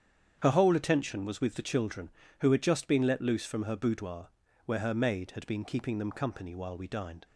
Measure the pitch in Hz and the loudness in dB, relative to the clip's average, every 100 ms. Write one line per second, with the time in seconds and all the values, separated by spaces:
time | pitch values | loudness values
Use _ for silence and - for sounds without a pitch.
0 | _ _ _ _ 143 151 190 165 - 151 | _ _ _ _ 4 6 6 4 4 2
1 | - 104 98 101 123 - - 135 107 - | 2 -6 -6 -2 -2 -2 -2 -2 -2 -6
2 | 85 _ - _ 139 135 175 156 - 139 | -12 _ -20 _ 4 4 4 0 2 2
3 | 127 127 123 113 - 110 104 107 123 113 | 4 2 0 0 -2 -4 -4 0 0 0
4 | 95 87 92 _ _ _ - 113 113 113 | -6 -10 -14 _ _ _ -4 -2 0 2
5 | 123 95 92 - - 107 104 123 123 107 | 2 0 -4 -10 -6 -6 -4 -4 -4 -4
6 | 104 - 131 - 90 90 92 87 95 110 | -4 -2 -4 -4 -12 -8 -8 -8 -8 -6
7 | 90 85 - | -8 -12 -18